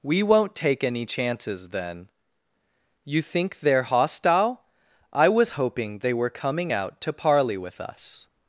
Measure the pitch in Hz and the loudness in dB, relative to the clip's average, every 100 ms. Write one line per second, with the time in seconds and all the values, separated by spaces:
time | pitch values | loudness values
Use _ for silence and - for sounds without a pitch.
0 | 139 180 208 214 202 - 151 139 127 120 | 0 0 4 4 4 -2 0 0 0 -2
1 | 117 - 120 120 - 95 92 98 87 87 | -4 -4 -2 -2 -6 -6 -8 -8 -8 -10
2 | 95 _ _ _ _ _ _ _ _ _ | -16 _ _ _ _ _ _ _ _ _
3 | - 151 151 175 185 - 151 131 123 123 | -4 -4 -2 -4 -4 0 2 2 2 2
4 | 151 - 175 175 220 254 _ _ _ _ | 2 0 2 2 2 -2 _ _ _ _
5 | _ 139 165 220 233 - 127 123 107 104 | _ 4 4 6 2 0 -2 -2 -8 -4
6 | 123 120 120 - 139 156 175 110 95 _ | -4 -2 -2 -4 -4 -4 -2 -2 -4 _
7 | - 151 160 143 127 98 90 - - - | -8 -2 2 4 2 -2 -8 -10 -12 -12
8 | - - - _ | -14 -14 -20 _